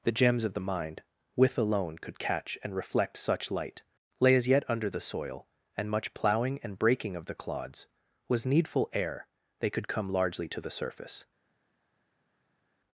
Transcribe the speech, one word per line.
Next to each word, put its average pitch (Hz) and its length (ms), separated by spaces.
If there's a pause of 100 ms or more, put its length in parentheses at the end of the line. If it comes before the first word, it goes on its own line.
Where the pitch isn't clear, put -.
The 120 80
gems 123 320
of 101 100
the 107 60
mind, 87 440 (320)
with 127 220
alone 101 400
could - 200
catch - 460
and 101 120
reflect 98 420
such - 340
light, 87 320 (360)
lay 131 160
as 123 120
yet 131 200
under 110 220
the 92 120
soil, 67 460 (300)
and 107 120
much 107 240
ploughing 117 500
and 101 160
breaking 110 360
of 85 120
the 82 80
clods 67 520 (400)
was 120 180
needful 139 480
ere 85 340 (320)
they 110 100
could 107 180
come 98 220
largely 92 380
to - 140
the 78 80
surface. - 560 (1700)